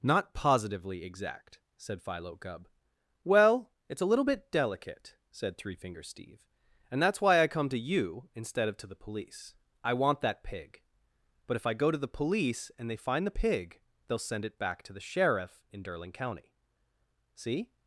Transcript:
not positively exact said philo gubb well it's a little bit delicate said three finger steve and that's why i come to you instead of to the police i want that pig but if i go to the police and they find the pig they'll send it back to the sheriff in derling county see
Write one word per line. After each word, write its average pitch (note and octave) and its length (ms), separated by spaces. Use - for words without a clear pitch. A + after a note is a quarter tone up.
not D#3+ 320
positively G2 680
exact F2+ 580
said F#2+ 240
philo F2 360
gubb F2+ 340
well G#3+ 480
it's - 120
a F3+ 40
little A#3 180
bit - 280
delicate - 680
said F#2+ 280
three F#2+ 180
finger F2 260
steve - 440
and C3+ 120
that's F#3 200
why F#3 200
i D#3+ 60
come D3 220
to B2+ 100
you A#2+ 540
instead A2+ 360
of G2+ 80
to G2+ 100
the F#2 80
police - 600
i B2 100
want C#3 280
that A2 220
pig - 400
but A#2+ 120
if - 80
i A#2 80
go D3 180
to D#3 60
the C#3 100
police D3+ 720
and A#2 120
they A2+ 60
find C#3+ 300
the G3+ 60
pig B2 500
they'll A#2 120
send G#2+ 280
it - 120
back F2+ 240
to - 120
the G2 80
sheriff B2 680
in G2 140
derling F2 300
county A#2+ 400
see D3 360